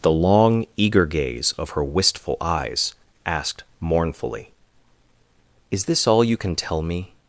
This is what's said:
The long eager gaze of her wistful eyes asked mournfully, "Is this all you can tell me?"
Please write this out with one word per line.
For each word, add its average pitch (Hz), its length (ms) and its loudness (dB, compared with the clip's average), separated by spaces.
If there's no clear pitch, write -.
The 82 100 4
long 104 540 4
eager 101 260 4
gaze 67 540 -4
of 82 140 -8
her 76 120 -2
wistful 71 560 -2
eyes 80 540 -4
asked - 380 -4
mournfully, 82 680 -2
"Is 98 140 -4
this 165 240 0
all 117 160 6
you 117 140 0
can 87 180 -4
tell - 260 -4
me?" 87 300 -6